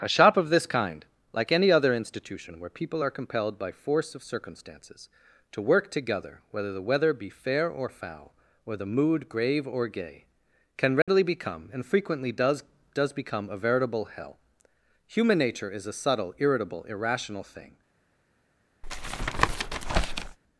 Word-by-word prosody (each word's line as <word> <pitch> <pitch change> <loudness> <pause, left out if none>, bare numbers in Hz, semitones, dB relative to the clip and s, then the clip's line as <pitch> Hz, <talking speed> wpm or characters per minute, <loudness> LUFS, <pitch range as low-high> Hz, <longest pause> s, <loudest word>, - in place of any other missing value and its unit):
A - - -2
shop 210 0 +10
of 185 -6 +3
this 165 -1 +5
kind, 95 -11 -2 0.3
like 115 +6 -2
any 185 +3 +7
other 140 -6 +7
institution 105 -6 -7
where 90 0 -11
people 160 -2 -4
are 135 - +1
compelled 110 -6 -4
by 95 -2 -5
force 155 - -2
of 135 - -14
circumstances - - -12 0.4
to - - -7
work - - +4
together - - -4
whether 100 -1 -4
the 95 +1 -9
weather 150 +4 +4
be 120 -9 -10
fair 145 - -1
or 130 -6 -6
foul, - - -14 0.3
or 110 -2 -7
the 100 - -7
mood 140 +6 +1
grave 130 +5 0
or 120 -2 -2
gay, 105 - -10 0.5
can 130 -1 +3
readily 190 +5 +6
become 105 - -4
and 125 -1 -6
frequently 145 -5 0
does 130 +4 +1 0.3
does 140 0 +1
become 110 -8 -6
a 105 - -8
veritable 115 -1 +1
hell. - - -14 0.7
Human 220 -3 +4
nature 115 -6 0
is 105 0 -10
a 105 - -6
subtle, 120 -8 -1
irritable, 130 -12 0
irrational 110 -1 -3
thing. - - -19
125 Hz, 150 wpm, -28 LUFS, 105-150 Hz, 0.7 s, shop